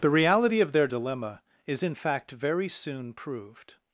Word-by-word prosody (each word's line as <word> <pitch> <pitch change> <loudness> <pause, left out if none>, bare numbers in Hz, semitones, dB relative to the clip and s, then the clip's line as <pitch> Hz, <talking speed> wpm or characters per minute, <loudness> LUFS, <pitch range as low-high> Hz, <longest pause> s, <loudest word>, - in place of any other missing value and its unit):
The 150 - +5
reality 205 +9 +5
of 195 - +2
their 150 -1 +4
dilemma 125 -4 -5 0.2
is 145 +4 -3
in 175 -4 -1
fact 140 -1 -3
very 155 +9 -2
soon 130 -7 -6
proved. 115 -4 -12
145 Hz, 170 wpm, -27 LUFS, 125-165 Hz, 0.2 s, The